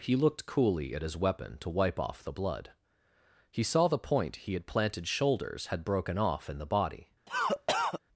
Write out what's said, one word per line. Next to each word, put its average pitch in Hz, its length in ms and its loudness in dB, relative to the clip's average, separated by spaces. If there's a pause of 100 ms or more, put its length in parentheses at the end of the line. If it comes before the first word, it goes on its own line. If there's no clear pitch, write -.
He 127 140 2
looked 147 320 2
coolly 85 480 2
at 73 80 -4
his 78 120 -4
weapon 82 440 0
to - 100 -6
wipe 87 300 2
off - 240 -2
the - 80 -6
blood; 73 400 -4 (800)
he - 100 -2
saw 165 260 4
the 156 140 0
point - 480 0
he 95 60 0
had 87 120 -4
planted 107 400 0
shoulders - 600 0
had 85 180 -4
broken 92 340 0
off 95 300 0
in 71 100 -6
the 71 80 -6
body. 98 440 -2 (1080)